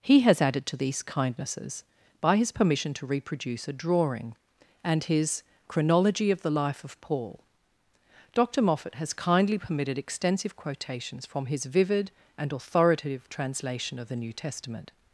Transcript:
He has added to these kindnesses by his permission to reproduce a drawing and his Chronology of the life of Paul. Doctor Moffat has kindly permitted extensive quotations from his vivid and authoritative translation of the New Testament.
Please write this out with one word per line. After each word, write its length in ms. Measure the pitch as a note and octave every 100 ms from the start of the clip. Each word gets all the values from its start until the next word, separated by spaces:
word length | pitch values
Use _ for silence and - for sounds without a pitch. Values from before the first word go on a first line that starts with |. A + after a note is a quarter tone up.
He 200 | - C#4
has 200 | A#3+ F3
added 240 | C#3 C3+
to 120 | - C3+
these 260 | C3+ C3+
kindnesses 800 | - - C3 B2 C3+ - - - _ _ _ _
by 180 | D#3+ G3+
his 140 | A#3
permission 420 | - F#3+ C#3+ D#3
to 100 | C#3
reproduce 640 | C3 C#3 - C#3+ C3 A#2+ -
a 60 |
drawing 600 | C#3 E3 F3 D#3 A#2 A#2 A2 _ _ _ _
and 200 | F3 D#3+
his 400 | - D#3 D#3 - _ _ -
Chronology 640 | - D#3 E3+ G3 G3 G#3
of 100 | F#3
the 80 | E3
life 340 | D3+ C#3+ C#3
of 160 | C#3+ -
Paul. 440 | - C#3+ A2 - _ _ _ _ _ _ _ - _
Doctor 260 | - A#3 -
Moffat 360 | G3+ D3+ - B2+
has 180 | D#3+
kindly 420 | - - F3 G3+ G#3+
permitted 440 | - D3+ C#3 C3+
extensive 560 | - - F3+ F#3+ G3+ -
quotations 720 | D3+ C3+ - B2+ - B2+ -
from 200 | C#3+ B2+
his 180 | C#3+
vivid 460 | C3 E3 F#3+ G3+ G3 _ _ -
and 160 | C#3+
authoritative 760 | C3+ - E3+ E3+ D#3 D3 C3+ _
translation 720 | - C3 C3+ C3 B2+ - B2+
of 80 | A#2
the 80 | A#2+
New 160 | A2+
Testament. 580 | - D#3 - - A2+ - _ _